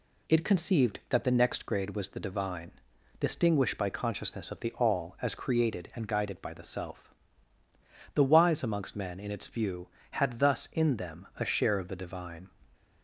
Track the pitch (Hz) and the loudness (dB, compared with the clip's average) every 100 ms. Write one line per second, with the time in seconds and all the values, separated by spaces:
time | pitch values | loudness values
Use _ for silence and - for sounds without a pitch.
0 | _ _ - 160 160 190 - 170 120 - | _ _ 2 2 4 2 4 4 4 0
1 | _ 123 131 123 123 - - 101 98 101 | _ 0 4 4 2 0 -2 -2 -2 -4
2 | 95 95 95 98 98 87 85 - _ _ | -4 -4 -4 -2 -2 -6 -10 -18 _ _
3 | _ - 143 - 170 156 123 - 101 - | _ -4 -2 2 4 4 2 0 -2 0
4 | 120 110 101 101 - 95 117 - 120 92 | -4 -2 -6 -6 -8 -6 -6 0 2 2
5 | 87 - 120 - - 120 117 95 87 - | -4 -4 -4 -2 0 2 2 -2 -8 -8
6 | 107 104 104 92 82 82 - 101 82 - | -2 -2 -2 -6 -10 -6 -2 -2 -2 -10
7 | - _ _ _ _ _ _ _ _ - | -20 _ _ _ _ _ _ _ _ -20
8 | - - 135 156 175 156 117 104 - 104 | -4 0 6 6 6 2 0 -4 -4 -6
9 | 92 90 101 101 - 120 104 90 90 _ | -6 -6 -6 -6 -6 -2 -2 -2 -10 _
10 | - - 135 120 143 131 - - 160 110 | -12 -2 -2 2 0 0 -4 0 0 0
11 | 87 82 - - 110 - 120 101 90 90 | -4 -8 -16 -6 -4 0 2 2 -2 -8
12 | 90 92 87 85 92 _ - _ _ _ | -6 -8 -8 -10 -14 _ -20 _ _ _